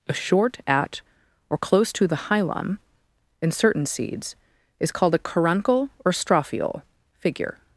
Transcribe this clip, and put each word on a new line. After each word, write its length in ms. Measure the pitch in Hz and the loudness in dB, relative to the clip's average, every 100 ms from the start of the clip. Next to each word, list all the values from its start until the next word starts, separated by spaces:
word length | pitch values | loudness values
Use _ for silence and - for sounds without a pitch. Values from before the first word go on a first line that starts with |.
| - | -6
A 60 | |
short 440 | - - 185 240 - - | -6 2 2 2 -4 0
at 360 | 139 - - _ _ _ _ _ | 0 0 -8 _ _ _ _ _
or 80 | 151 | -6
close 360 | - 190 220 | 2 2 2
to 140 | - 185 | 0 0
the 200 | 160 - | 0 0
hilum 520 | 208 170 - - 202 _ _ _ _ _ _ | 0 0 -4 -6 -8 _ _ _ _ _ _
in 100 | 165 | -4
certain 340 | - 220 - 143 | 2 2 2 -4
seeds 500 | - 120 - - - _ _ _ _ | -4 -6 -8 -12 -16 _ _ _ _
is 120 | 165 | -4
called 240 | - 180 160 | 2 2 2
a 40 | |
CARUNCLE 720 | - - 165 190 202 254 277 _ | 0 0 2 2 2 0 0 _
or 80 | 180 | -2
STROPHIOLE 720 | 180 - 170 139 98 78 - _ _ _ _ | -2 2 2 2 -4 -4 -6 _ _ _ _
(Figure. 400 | 175 170 - - _ | -4 -4 -8 -8 _